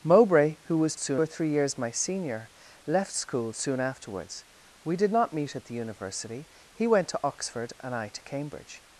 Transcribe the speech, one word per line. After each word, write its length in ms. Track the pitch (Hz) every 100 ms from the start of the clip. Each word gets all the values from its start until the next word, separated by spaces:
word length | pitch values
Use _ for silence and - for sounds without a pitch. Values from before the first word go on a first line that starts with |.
Mowbray, 540 | 160 190 233 165 151 151
who 160 | - 160
was 180 | 160 -
soon 260 | - 139
or 80 | 160
three 240 | - 160
years 260 | 147 143 135
my 140 | 120
senior, 580 | - - 190 165 110 113 - - - -
left 260 | 180 196
school 400 | - - 131 113
soon 260 | - 139 131
afterwards. 680 | 131 131 - 95 80 - - - - -
We 140 | 156 175
did 140 | 202
not 200 | 226 240
meet 240 | 160 143
at 100 | 135
the 100 | -
university; 760 | 117 113 101 98 - 110 117 160 - -
he 140 | - 226
went 200 | 214 170
to 100 | -
Oxford, 500 | 143 - - 120 117 -
and 120 | 131
I 160 | 123 104
to 140 | -
Cambridge. 600 | - 139 147 - - - -